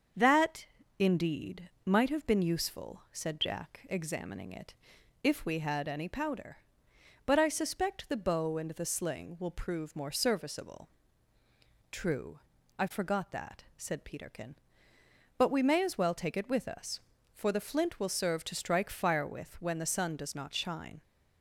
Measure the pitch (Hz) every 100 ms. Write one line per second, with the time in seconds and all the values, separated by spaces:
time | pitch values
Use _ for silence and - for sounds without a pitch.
0 | _ 190 247 302 320 - - _ - _
1 | 190 175 165 151 - 180 175 _ - 196
2 | 262 302 - 208 170 165 - - - -
3 | _ - 160 156 - - - - - 190
4 | 156 156 - 95 92 - - - - -
5 | _ _ 269 294 - 160 156 147 147 143
6 | 170 - 302 254 - - _ _ _ _
7 | - - - 285 311 - 311 - 381 -
8 | - 254 185 165 160 160 160 160 170 -
9 | 170 127 87 170 180 - - 170 156 156
10 | 143 - 254 196 151 - - - - _
11 | _ _ _ _ _ _ _ _ _ -
12 | 185 135 67 151 _ _ _ - 190 -
13 | 175 196 180 - - - - - - 139
14 | - 143 - - 110 139 _ _ _ _
15 | _ _ _ _ 254 277 269 320 381 -
16 | 175 175 170 190 202 - - - - -
17 | _ _ _ - 208 202 - 294 339 -
18 | 190 - 180 165 - - - 175 202 -
19 | 180 156 143 - - - 175 165 165 -
20 | 175 151 143 147 143 - 185 160 165 160
21 | _ _ _ _